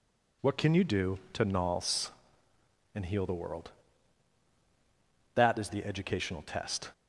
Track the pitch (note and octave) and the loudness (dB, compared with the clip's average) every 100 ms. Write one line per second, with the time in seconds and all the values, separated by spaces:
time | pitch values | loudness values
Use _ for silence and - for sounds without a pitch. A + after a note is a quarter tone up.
0 | _ _ _ _ C#3 - D3+ E3 F3 G2+ | _ _ _ _ 0 2 4 4 4 2
1 | F#2 F#2+ - - G#2 F#2+ F2+ F2+ - - | 2 -2 -8 -2 0 2 2 0 -2 -4
2 | - - _ _ _ _ _ _ _ G#2+ | -6 -12 _ _ _ _ _ _ _ -8
3 | F2 G2+ F#2 F2+ F2 E2 - - _ _ | -2 -2 -2 -4 -6 -8 -10 -20 _ _
4 | _ _ _ _ _ _ _ _ _ _ | _ _ _ _ _ _ _ _ _ _
5 | _ _ _ - A#2+ A2 G#2 G#2 G2+ F#2+ | _ _ _ 4 4 4 -4 -6 -6 -6
6 | - F#2 - E2 - - - - - - | -4 -4 -4 -8 -8 -8 -6 -8 -10 -16